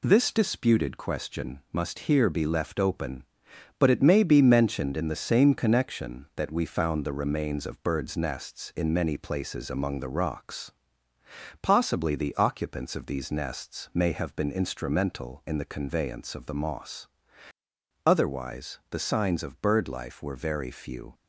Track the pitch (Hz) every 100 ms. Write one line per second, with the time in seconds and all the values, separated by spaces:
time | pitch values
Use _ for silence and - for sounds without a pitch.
0 | 120 220 - - 202 - 117 113 71 -
1 | - 71 - - - 67 _ 85 87 -
2 | - 147 107 80 78 82 76 - 98 90
3 | 69 67 - _ _ - - _ 127 123
4 | 143 208 180 147 131 120 113 - 69 71
5 | 78 76 - 117 143 131 113 120 127 -
6 | 62 64 69 - 71 80 80 - 82 78
7 | 71 71 73 76 76 73 71 - 90 80
8 | 69 82 80 65 - - - - 80 85
9 | 82 73 - 76 69 - 60 65 71 69
10 | 65 73 87 55 - - - _ _ _
11 | _ _ _ - - - - 208 233 95
12 | 80 71 73 - 110 - 78 - 64 -
13 | 69 69 65 76 67 62 - - - 87
14 | 87 - 82 - 73 92 92 - 71 78
15 | 95 - 62 67 - 78 71 - 69 80
16 | 69 58 - 73 65 71 78 65 - -
17 | - _ _ - - _ _ _ _ _
18 | 156 175 90 67 64 62 - - _ 80
19 | - 117 101 87 76 - 104 110 90 64
20 | 62 - 73 67 78 76 64 - - 62
21 | 57 -